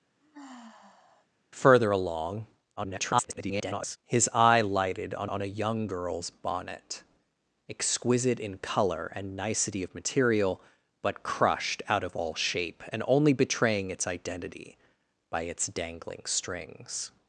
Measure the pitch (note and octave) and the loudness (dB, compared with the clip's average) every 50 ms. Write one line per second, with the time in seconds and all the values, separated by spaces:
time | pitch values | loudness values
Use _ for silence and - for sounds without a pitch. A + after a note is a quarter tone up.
0 | _ _ _ _ C#4+ D4+ D4+ D4 C#4 C4 B3+ A#3+ A3+ A3 - - - G3 - - | _ _ _ _ _ _ _ -20 -18 -18 -18 -18 -18 -20 -20 -20 -20 -20 -20 -20
1 | _ _ _ _ _ _ _ _ _ _ - - - C#3 B2+ A#2+ A2+ G#2 G2+ F#2+ | _ _ _ _ _ _ _ _ _ _ -10 6 8 10 10 10 8 4 2 2
2 | F#2 F2 E2 D#2+ D#2 E2+ G2+ A2 A2 - _ _ _ _ _ - G#2 G2 F#2+ G2 | 0 -2 -2 -2 -4 -4 -4 -6 -10 -12 _ _ _ _ _ -8 -8 -6 -6 -8
3 | - - - B2 - - - - G2 F#2+ F#2+ G2+ - - G2+ G2+ - - - _ | -4 0 0 0 0 -2 -10 -6 -6 -2 -2 -2 -2 -2 -4 -4 -6 -8 -10 _
4 | _ _ - A#2+ G#2+ - - A#2 A#2 A#2 A#2 A#2 A2 G2 G2 F#2+ F#2+ F#2+ F2+ G2 | _ _ 2 2 2 2 4 6 6 8 8 6 4 2 2 2 0 0 -2 -4
5 | F#2 F#2 - - G2+ G2 F#2+ G2 G2 G2 G2 G#2+ G#2 G#2+ A2+ A2 A2 G2+ F#2+ F2+ | -6 -6 -6 -6 -4 -4 -4 -4 -4 -6 -4 -2 -2 -2 0 -2 -2 -4 -4 -4
6 | F2+ F2 E2+ E2+ F2 - _ _ - F#2+ F2 F2+ F2+ F#2+ F2 - _ _ - - | -4 -4 -4 -4 -6 -8 _ _ -6 -4 -4 -4 -6 -8 -12 -14 _ _ -16 -16
7 | - _ _ _ _ _ _ _ _ _ _ _ _ - - - - - - - | -16 _ _ _ _ _ _ _ _ _ _ _ _ -14 -8 -4 -2 -2 -2 0
8 | - A#2+ B2 B2 B2 B2+ A#2+ - A2 G#2 F#2 - - - - A#2+ G#2+ F#2 E2 D#2 | 2 2 2 4 4 0 0 0 -4 -10 -8 -10 -10 -2 2 2 2 2 2 -2
9 | E2 - - G2+ G2 G2 F#2+ F#2+ F#2+ A2 A2+ - - - G#2 G2 F2+ - - F2 | -6 -6 -8 -8 -8 -8 -6 -6 -4 -4 -2 -2 -2 -2 -2 -6 -6 -6 -8 -8
10 | - - - C#3 B2+ A#2+ A2+ G#2+ G2+ F#2+ F2+ - - - _ _ _ _ _ _ | -8 -2 2 4 4 4 4 4 4 2 0 -2 -8 -20 _ _ _ _ _ _
11 | - G2+ G2 - _ - - - - G2 D#2+ - - - - - - - A2 G2 | -4 -4 -4 -4 _ -6 2 4 4 4 4 2 -2 -6 -6 -6 0 0 0 0
12 | F#2 F2 - F2+ E2+ D#2+ D#2 - - - - F#2+ F2 E2 - _ - - - A2 | 0 -4 -4 -4 -4 -4 -2 -2 -2 -2 0 -2 -2 -4 -6 _ -12 -8 -6 -6
13 | G#2+ A#2+ B2+ C#3+ D3+ D3+ C3+ B2+ C3+ - - - B2+ A#2 G#2+ G2+ F#2+ F#2 F2+ - | 2 4 4 6 6 6 6 4 2 0 2 2 2 2 2 0 -2 -4 -6 -4
14 | - F#2 F2+ F2 _ F#2 F2+ F2+ F2+ F2+ - - - - - _ _ _ _ _ | -4 -4 -4 -6 _ -8 -6 -6 -8 -10 -12 -14 -16 -18 -20 _ _ _ _ _
15 | _ _ _ _ _ _ F2 E2 E2+ E2+ E2 - - - - F2+ E2+ E2 E2 E2 | _ _ _ _ _ _ -4 -4 -4 -4 -4 -6 -6 -4 -4 -6 -6 -6 -10 -12
16 | - - - - - - - - - - F#2 F2 E2 - - - A#2+ - - - | -12 -12 -12 -10 -8 -4 -4 -4 -4 -4 -8 -8 -10 -12 -16 -18 -14 -10 -10 -10
17 | - - _ _ _ | -10 -10 _ _ _